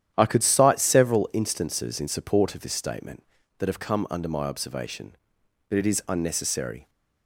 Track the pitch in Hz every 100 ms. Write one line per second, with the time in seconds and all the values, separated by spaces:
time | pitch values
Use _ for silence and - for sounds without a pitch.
0 | _ - 110 120 - - 135 - - 131
1 | 123 113 95 107 107 - 82 - 58 58
2 | 71 - - 101 95 - - - - 57
3 | - - _ _ _ _ 92 - - 107
4 | - 87 85 76 71 67 - 65 58 -
5 | 50 _ _ _ _ _ _ 101 104 98
6 | - 90 82 - - - 62 58 - _
7 | _ _